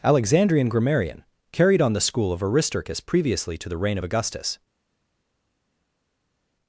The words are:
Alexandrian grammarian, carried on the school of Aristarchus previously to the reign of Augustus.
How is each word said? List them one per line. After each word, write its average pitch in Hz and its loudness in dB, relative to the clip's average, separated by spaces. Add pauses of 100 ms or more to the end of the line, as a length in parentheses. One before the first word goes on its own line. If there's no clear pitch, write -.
Alexandrian 143 4
grammarian, 113 0 (280)
carried 185 4
on 120 2
the 101 -2
school 101 -2
of 87 -4
Aristarchus 101 -2
previously 123 -2
to - -10
the 85 -6
reign 101 -2
of 87 -4
Augustus. 104 -6 (2000)